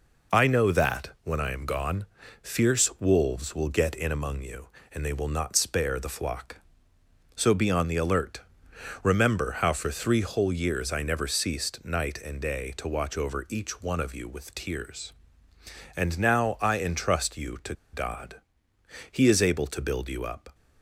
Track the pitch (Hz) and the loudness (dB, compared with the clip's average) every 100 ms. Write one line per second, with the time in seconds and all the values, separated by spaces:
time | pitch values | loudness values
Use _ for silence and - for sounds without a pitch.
0 | _ _ _ 110 131 127 107 87 71 62 | _ _ _ 4 6 6 4 4 2 0
1 | - - - 78 69 65 69 67 71 95 | -8 -12 -4 -2 -2 -4 -4 -2 -2 -4
2 | 104 _ - - - - 117 127 - - | -6 _ -20 -20 -8 2 2 4 0 2
3 | 95 92 67 64 71 - 78 71 80 - | 4 6 4 -2 -6 -4 0 2 0 0
4 | 82 76 73 69 65 62 67 - - 76 | -4 -2 -4 -6 -8 -14 -16 -20 -14 -6
5 | 73 71 73 78 76 - - 90 71 64 | -4 -2 -2 -2 0 -2 0 -2 -2 -4
6 | 71 - 65 62 - - _ _ _ _ | -6 -6 -6 -6 -12 -20 _ _ _ _
7 | _ _ _ - 117 95 104 90 85 82 | _ _ _ 2 4 4 4 2 2 0
8 | 82 95 73 - - _ - - - - | 2 2 0 -12 -20 _ -20 -16 -14 -2
9 | 98 95 117 104 58 67 85 78 73 - | 2 6 4 4 0 2 0 2 -2 -2
10 | 117 117 95 - 98 85 87 69 64 76 | 2 2 2 2 2 2 0 0 -2 -4
11 | 76 80 69 - - 73 - - - 82 | -2 -2 -2 -2 -2 -2 -6 -8 -4 -2
12 | 73 69 73 69 76 67 65 65 78 76 | -2 -6 -10 -6 -4 -4 -6 -6 -4 -2
13 | 71 - 69 69 - 107 - - 90 87 | -2 -4 -4 -4 -6 -6 -6 -6 -4 -2
14 | 65 65 60 69 - - - 76 - - | -4 -6 -10 -12 -12 -10 -6 -6 -6 -12
15 | - - - _ _ _ - - - - | -14 -16 -20 _ _ _ -20 -18 -14 -2
16 | 87 82 113 117 113 - 107 107 90 85 | -2 2 4 4 2 0 0 0 0 -2
17 | - 82 - - 65 62 - - _ - | 2 2 0 -6 -10 -10 -10 -10 _ -6
18 | 62 57 - - _ _ _ _ _ - | -6 -6 -14 -18 _ _ _ _ _ -20
19 | - - 127 98 95 78 73 - 69 64 | -8 4 6 8 4 2 -2 -2 -2 -2
20 | 64 62 60 - - _ _ _ | -4 -6 -6 -8 -16 _ _ _